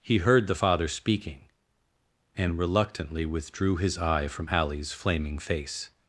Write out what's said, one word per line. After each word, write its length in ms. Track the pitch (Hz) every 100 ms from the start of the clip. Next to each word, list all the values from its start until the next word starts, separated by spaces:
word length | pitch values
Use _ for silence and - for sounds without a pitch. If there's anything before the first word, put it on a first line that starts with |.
He 160 | - 110
heard 300 | 90 127 98
the 80 |
father 340 | 92 98 85 82
speaking, 580 | - - 110 - 69 - _ _ _ _ _ _ _ _ -
and 200 | 90 85
reluctantly 680 | 87 98 104 - 76 80
withdrew 520 | 80 80 - - 95 87
his 220 | 95 85
eye 300 | 85 78 73
from 200 | - 82
Allie's 420 | 90 76 73 73
flaming 460 | - 98 82 76 73
face. 540 | - 82 69 - - _